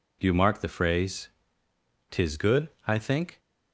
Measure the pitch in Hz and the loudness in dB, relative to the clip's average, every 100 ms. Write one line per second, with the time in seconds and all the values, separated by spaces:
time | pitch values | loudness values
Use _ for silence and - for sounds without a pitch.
0 | _ _ 95 87 98 - 85 - 87 87 | _ _ 0 4 4 2 -8 -2 0 2
1 | 95 - - _ _ _ _ _ _ _ | -2 -6 -14 _ _ _ _ _ _ _
2 | _ - 82 73 101 135 160 _ - 110 | _ -2 -2 0 2 2 -2 _ -4 -2
3 | - 139 175 - _ _ _ | -2 -4 -4 -12 _ _ _